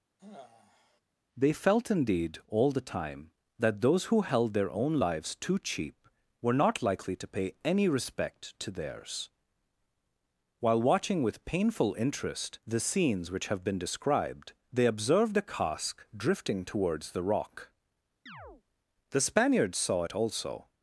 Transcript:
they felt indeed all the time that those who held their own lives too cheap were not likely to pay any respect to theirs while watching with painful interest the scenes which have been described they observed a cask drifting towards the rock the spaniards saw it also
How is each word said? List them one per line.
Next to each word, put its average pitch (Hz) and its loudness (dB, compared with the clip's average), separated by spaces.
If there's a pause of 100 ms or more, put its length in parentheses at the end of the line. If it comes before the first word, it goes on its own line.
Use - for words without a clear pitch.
(1400)
they 139 2
felt 214 2
indeed 95 2
all 120 2
the 135 -6
time 76 -8 (260)
that 107 2
those 156 4
who 226 4
held 120 2
their 101 0
own 131 0
lives 85 -2
too 185 -2
cheap - -8 (460)
were 120 2
not 190 2
likely 95 -2
to - -8
pay 95 -4 (100)
any 190 2
respect - -4
to - -8
theirs 69 -10 (1300)
while 117 4
watching 165 2
with - -2
painful 175 2
interest 107 -4
the 113 -2
scenes 104 0
which 92 -4
have 92 -4
been 98 -2
described 82 -2 (200)
they 123 4
observed 151 2
a 202 2
cask - -6 (100)
drifting 104 -2
towards 85 -2
the 92 -4
rock 95 -2 (1400)
the 135 0
spaniards 214 2
saw 90 0
it 85 -4
also 101 -4 (180)